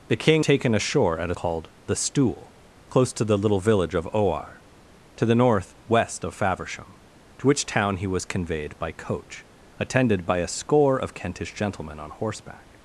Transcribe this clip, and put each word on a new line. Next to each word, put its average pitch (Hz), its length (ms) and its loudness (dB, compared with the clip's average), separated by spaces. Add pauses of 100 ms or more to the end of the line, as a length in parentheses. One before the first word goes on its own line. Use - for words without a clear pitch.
The 120 100 2
King 156 280 4
taken 139 340 2
ashore 101 460 2
at 87 120 -4
a 87 40 -2
called 82 360 -4 (140)
"the 98 100 -2
Stool," - 600 -2 (340)
close 127 240 2
to - 120 -2
the 107 120 4
little 101 240 2
village 92 340 2
of 85 180 -2
Oare, 95 520 -2 (520)
to - 80 0
the 117 100 4
north 117 400 2 (120)
west 110 380 0
of 80 80 -6
Faversham, - 640 -4 (440)
to - 80 0
which 143 200 2
town 101 300 0
he 98 100 -4
was 92 180 -2
conveyed 80 540 -4
by 82 140 -6
coach, - 520 -10 (340)
attended 107 460 2
by 90 140 0
a 82 80 0
score 143 520 2
of - 160 -8
Kentish - 400 -8
gentlemen 78 440 -6
on 76 120 -14
horseback. - 760 -10